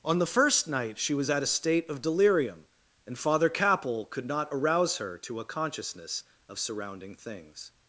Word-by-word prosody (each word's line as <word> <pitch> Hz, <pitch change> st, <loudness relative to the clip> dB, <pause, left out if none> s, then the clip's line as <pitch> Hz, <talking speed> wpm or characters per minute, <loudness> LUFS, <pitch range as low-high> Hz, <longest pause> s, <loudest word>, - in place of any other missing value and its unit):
On 165 Hz, +2 st, +1 dB
the 175 Hz, -1 st, +2 dB
first 260 Hz, -, +5 dB
night 125 Hz, -8 st, -4 dB
she 150 Hz, -, 0 dB
was 140 Hz, 0 st, -1 dB
at 145 Hz, -1 st, +2 dB
a -, -, -2 dB
state 160 Hz, +3 st, +1 dB
of 145 Hz, -3 st, -6 dB
delirium, 160 Hz, -, +2 dB, 0.4 s
and 125 Hz, -1 st, -11 dB
Father 155 Hz, +4 st, +3 dB
Capel 155 Hz, -, +1 dB
could 135 Hz, -2 st, -8 dB
not 150 Hz, +2 st, -3 dB
arouse 165 Hz, +5 st, +2 dB
her 90 Hz, -, -8 dB
to 115 Hz, +4 st, -9 dB
a -, -, -8 dB
consciousness 155 Hz, +5 st, -6 dB, 0.2 s
of -, -, -14 dB
surrounding 100 Hz, -3 st, -6 dB
things. 85 Hz, -9 st, -14 dB
145 Hz, 185 wpm, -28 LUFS, 115-165 Hz, 0.4 s, first